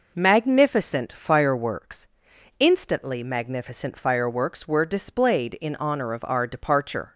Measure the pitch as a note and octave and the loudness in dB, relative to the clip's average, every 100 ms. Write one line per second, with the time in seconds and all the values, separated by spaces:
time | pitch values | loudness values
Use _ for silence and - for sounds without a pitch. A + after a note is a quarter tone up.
0 | _ E3+ F#3+ G#3+ B3+ C4 C#4 A3 - C#3 | _ 0 4 4 4 4 4 4 0 -2
1 | A#2+ - - D#3 C#3+ B2+ A#2 F#2+ _ - | -4 -12 2 4 4 2 -2 -6 _ -12
2 | - _ _ _ _ _ D4+ F4+ - D#3 | -12 _ _ _ _ _ 4 4 0 -4
3 | C3 B2 B2 B2 A#2+ B2+ B2 B2 C3+ - | -4 -8 -4 -4 -4 -6 -6 -8 -8 -4
4 | C3+ B2 A#2+ A#2+ C#3+ - - D3+ D#3+ G3 | 0 0 0 -2 -4 -4 -2 0 0 -4
5 | - - B3+ F3 A#2+ - D3+ D3 D3+ D3 | -4 0 2 2 -2 -6 -8 -6 -4 -4
6 | A#2+ A#2 - B2+ A#2+ - - C#3+ C#3 A2 | -4 -6 -4 -2 -4 -6 0 0 0 -8
7 | - | -8